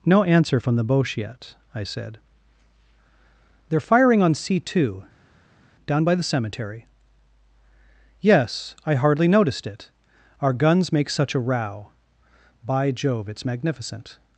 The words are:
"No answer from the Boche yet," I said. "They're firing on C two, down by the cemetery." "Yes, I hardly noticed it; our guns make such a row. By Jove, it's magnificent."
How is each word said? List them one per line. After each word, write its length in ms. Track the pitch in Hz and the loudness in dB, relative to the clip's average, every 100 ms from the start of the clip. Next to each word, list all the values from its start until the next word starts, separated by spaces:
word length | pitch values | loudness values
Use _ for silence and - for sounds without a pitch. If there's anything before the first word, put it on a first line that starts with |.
"No 180 | - 196 | 4 2
answer 360 | 175 170 156 127 | 4 4 4 0
from 200 | 127 117 | 0 0
the 60 | |
Boche 340 | 113 135 123 - | 2 0 0 -6
yet," 380 | 107 127 - - _ | -10 -14 -20 -20 _
I 80 | 110 | -12
said. 360 | 101 - 107 110 _ _ _ _ _ _ _ _ _ _ _ _ _ _ _ | -10 -10 -12 -16 _ _ _ _ _ _ _ _ _ _ _ _ _ _ _
"They're 140 | 160 | -4
firing 420 | - 233 262 220 | 2 4 6 6
on 100 | 175 | 4
C 260 | 151 - 185 | 2 -2 -4
two, 420 | - 196 127 95 - _ _ _ _ _ _ _ | -2 0 0 -2 -16 _ _ _ _ _ _ _
down 180 | - 147 | -4 0
by 120 | 165 | 0
the 80 | 180 | 0
cemetery." 640 | 165 135 110 - 104 110 _ _ _ _ _ _ _ _ _ _ _ _ _ _ | -2 -2 -4 -8 -12 -12 _ _ _ _ _ _ _ _ _ _ _ _ _ _
"Yes, 560 | 202 180 120 - - - | 4 4 2 -8 -14 -10
I 120 | - | -2
hardly 320 | 139 147 147 170 | 0 2 2 4
noticed 400 | 208 175 - 107 | 4 2 -4 -12
it; 240 | 101 - _ _ _ _ _ | -14 -20 _ _ _ _ _
our 120 | 139 | -2
guns 380 | 123 151 175 175 | 0 2 2 2
make 200 | 151 139 | -2 -2
such 240 | - 139 | -2 -2
a 40 | 139 | -2
row. 520 | 120 123 107 104 104 _ _ _ _ _ _ _ | -2 -4 -4 -10 -18 _ _ _ _ _ _ _
By 260 | 110 135 139 | -4 -2 -2
Jove, 380 | 123 143 117 104 | -2 -2 -2 -6
it's 160 | 104 | -8
magnificent." 760 | 131 123 160 143 - 107 - - _ | -8 -4 -6 -6 -12 -14 -18 -20 _